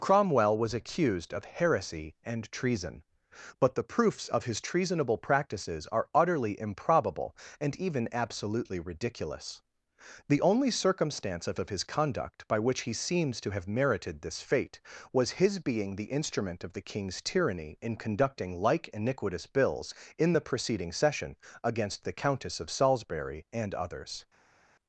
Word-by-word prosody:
Cromwell 190 - +6
was 115 +1 0
accused 115 - 0
of - - -6
heresy 80 -1 0
and 115 -2 -6
treason: 125 -3 -2 0.6
but - - +5
the - - 0
proofs - - +2
of - - 0
his 115 -4 -1
treasonable 165 - +1
practices 110 - 0
are 115 +1 +1
utterly 135 - +4
improbable, 105 -3 +1 0.2
and 145 -1 -1
even 150 -11 -2
absolutely 115 -4 -2
ridiculous.[] 85 -1 -7 0.7
The 145 -1 +5
only 235 - +5
circumstance 150 - +1
of - - -3
of - - -3
his - - 0
conduct - - -2
by 110 - +2
which 130 +4 +2
he 120 - -4
seems 135 - 0
to 105 - -4
have 100 -3 -5
merited 110 - +1
this - - -6
fate, - - 0 0.3
was 125 +5 +2
his 195 +1 +5
being 110 -10 -2
the 105 +4 -7
instrument 100 - -2
of 95 - -10
the 100 - -7
king's 95 -1 -6
tyranny 90 - 0
in 115 0 -4
conducting 110 -5 -1
like 160 - +3
iniquitous 105 -5 -3
bills, - - +1 0.2
in 165 +3 +5
the 155 - +5
preceding 110 -10 -2
session, 150 +9 +1 0.3
against 115 -4 -1
the - - -6
countess 140 -2 -1
of - - -9
Salisbury 130 - +1
and 115 -3 -3
others. - - -6
115 Hz, 150 wpm, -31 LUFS, 100-145 Hz, 0.7 s, Cromwell